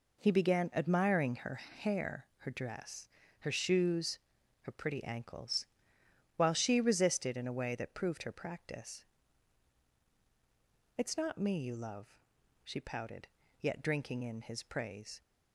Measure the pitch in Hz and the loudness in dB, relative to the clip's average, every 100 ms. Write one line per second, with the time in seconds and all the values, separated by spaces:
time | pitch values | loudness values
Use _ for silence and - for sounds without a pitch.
0 | _ _ 208 185 175 180 175 - 151 180 | _ _ 6 6 6 4 2 0 2 4
1 | 196 185 131 120 - 127 - - 214 196 | 6 4 2 0 -6 -8 -10 -4 -2 0
2 | - - - _ - - 127 110 - - | -2 -6 -12 _ -8 -6 -6 -6 -10 -14
3 | - _ - _ 151 - - 185 175 170 | -14 _ -20 _ -2 -2 4 4 4 2
4 | 165 - _ _ _ _ - - 151 143 | -2 -6 _ _ _ _ -12 -6 -4 -4
5 | - 117 - - 117 - - _ _ _ | -6 -6 -8 -12 -4 -4 -4 _ _ _
6 | _ _ _ - 165 160 - 240 233 180 | _ _ _ 2 4 4 4 6 6 6
7 | 180 - 127 123 123 123 123 120 - - | 4 4 -2 -2 -2 -2 -2 -2 -4 -2
8 | 180 160 - - 170 170 - - - - | -2 -2 -6 -8 -10 -10 -10 -12 -10 -16
9 | _ _ _ _ _ _ _ _ _ _ | _ _ _ _ _ _ _ _ _ _
10 | _ _ _ _ _ _ _ _ _ - | _ _ _ _ _ _ _ _ _ -4
11 | 240 - 320 - 202 185 123 117 113 104 | -2 0 -2 0 0 0 -2 -4 -6 -8
12 | 107 - _ _ _ _ - 147 - 120 | -14 -20 _ _ _ _ -8 -8 -4 -6
13 | 113 98 - _ _ _ 147 - 160 147 | -6 -12 -16 _ _ _ -2 0 0 -2
14 | - 123 120 113 113 117 - 147 110 98 | -2 -4 -4 -6 -8 -10 -6 -6 -6 -10
15 | 107 - _ _ _ | -14 -16 _ _ _